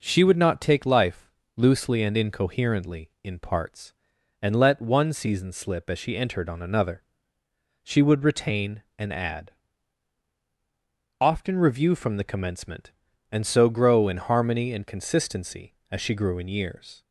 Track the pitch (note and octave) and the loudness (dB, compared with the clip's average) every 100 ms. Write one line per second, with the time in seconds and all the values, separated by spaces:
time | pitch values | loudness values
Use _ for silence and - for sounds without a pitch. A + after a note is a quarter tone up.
0 | - E3+ F#3 F3 E3+ - - C#3+ C3 B2+ | 2 4 4 6 2 2 0 2 4 2
1 | F2+ - _ _ _ - B2+ C3+ - A#2 | 2 -2 _ _ _ 2 4 4 0 0
2 | G#2 A2 G#2+ - F#2+ - B2 G#2 F2 E2 | 0 0 -2 -2 -4 0 -2 -2 -4 -12
3 | D#2+ _ G2+ F2 - F2 - - - _ | -14 _ -12 -12 -4 -4 -4 -12 -20 _
4 | _ _ _ _ G2+ A2+ C3+ C#3+ A#2 C3+ | _ _ _ _ -2 4 4 2 0 0
5 | D#3 D3+ A2 G2 F#2 - - F2 - F2 | 0 -2 -4 -4 -6 -10 -6 -6 -6 -8
6 | - G#2 B2 - F2 E2 F2 G#2+ F2+ F2 | -6 -6 -6 -6 -6 -8 -2 0 0 -4
7 | _ _ _ _ _ _ _ _ - D3 | _ _ _ _ _ _ _ _ 0 2
8 | C#3+ D3 D3 - - G#2 G2+ G#2+ _ _ | 4 4 2 0 -4 -4 -4 -10 _ _
9 | G#2 E2 F2 D#2+ F#2 _ _ _ _ _ | -6 -4 -6 -6 -14 _ _ _ _ _
10 | _ _ _ _ _ _ _ _ _ _ | _ _ _ _ _ _ _ _ _ _
11 | _ _ C#3 D#3+ - F#3 E3 A#2+ E3 F3 | _ _ 0 0 -4 2 2 4 0 0
12 | A#2+ G2+ G2+ G2 F#2 F2 - F#2 - _ | -2 -4 -4 -4 -6 -8 -12 -14 -16 _
13 | _ _ _ A2 G#2+ B2 A#2 A2+ B2 A#2 | _ _ _ -6 2 4 4 4 4 4
14 | G2+ F2+ - A#2+ A#2 A#2 B2 A2 G2+ G2 | 2 -2 0 0 2 -2 -4 -8 -8 -10
15 | - E3 - G2 F2+ F#2 F#2 _ _ G2 | -2 -2 -2 -8 -8 -14 -18 _ _ -8
16 | - G#2 G2+ F2+ F2+ G2+ F2+ - - - | -4 -2 -2 -2 -4 -4 -4 -8 -20 -20
17 | _ | _